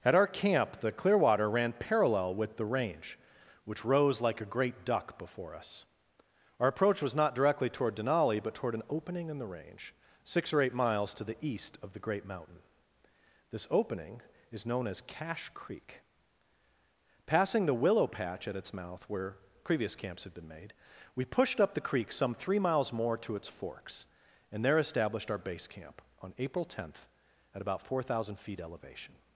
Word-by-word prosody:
At - - +6
our 200 +3 +9
camp 195 0 +2
the 110 - 0
Clearwater 110 - +5
ran 120 +1 +2
parallel 115 - +2
with 110 +2 -3
the 110 - -2
range, 120 -4 -3 0.5
which 105 +1 -8
rose 135 -1 +5
like 115 -1 0
a 105 -2 -8
great 125 0 -1
duck - - -2
before - - -12
us. - - -12 0.7
Our 125 - +5
approach 195 +7 +4
was 140 -1 -1
not 150 -4 +3
directly 135 -1 +4
toward 115 -2 -1
Denali 110 -1 +3
but 110 - -5
toward 120 -3 -3
an 110 - -6
opening 165 +2 -5
in 150 - -6
the 125 -4 -7
range 85 -5 -13 0.3
six 170 -2 -1
or 150 - +6
eight 130 -2 +2
miles 110 -5 +1
to 110 - -7
the 110 +1 -6
east 140 -10 -6
of 100 -2 -13
the - - -12
great 105 -2 -4
mountain. 95 -5 -12 0.9
This - - -8
opening - - 0 0.3
is 110 0 -9
known 125 +1 0
as 105 +3 -4
Cache 160 +6 -7
Creek. - - -14 1.2
Passing 195 - +4
the 145 - +4
willow 120 - +5
patch 90 +1 -7
at 105 - -4
its 95 0 -8
mouth, 90 -2 -10
where 95 -1 -5 0.3
previous - - 0
camps - - -9
had - - -14
been 85 -2 -14
made, 80 0 -17 0.4
we 130 0 -2
pushed 255 - +2
up 200 -1 +5
the - - -2
creek 120 -7 -1
some 125 -3 0
three 195 - +1
miles 155 - +2
more 115 0 0
to 115 -1 -6
its 100 - -7
forks, - - -10 0.5
and 105 +1 -5
there 140 +5 +6
established 110 -9 0
our 105 - -2
base - - -7
camp, - - -17 0.2
on 95 0 -14
April 140 +7 -3
tenth, 90 - -11 0.5
at 100 - -8
about 100 -1 -4
four 130 0 -2
thousand 115 -4 -3
feet 100 -1 -11
elevation. 85 -1 -13
115 Hz, 185 wpm, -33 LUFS, 105-145 Hz, 1.2 s, our